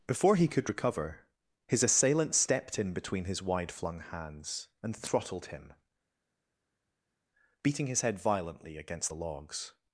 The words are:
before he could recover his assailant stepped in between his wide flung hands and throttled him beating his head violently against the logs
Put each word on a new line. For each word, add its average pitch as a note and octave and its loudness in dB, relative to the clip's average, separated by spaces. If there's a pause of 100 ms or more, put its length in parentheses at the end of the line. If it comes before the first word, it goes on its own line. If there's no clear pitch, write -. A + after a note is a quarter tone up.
before F#3 6
he E3+ 6
could - 2
recover E2 -2 (400)
his A#2+ 4
assailant C#3+ 4
stepped - 0
in F#2+ 0
between F2+ -4
his F#2+ -4
wide F2+ 0
flung E2+ -6
hands D#2 -10 (120)
and A2 -4
throttled - -2
him C#2+ -14 (1900)
beating C#3+ 0
his B2+ 0
head A2 0
violently E2+ -2
against D#2+ -6
the D#2+ -6
logs D#2 -8 (180)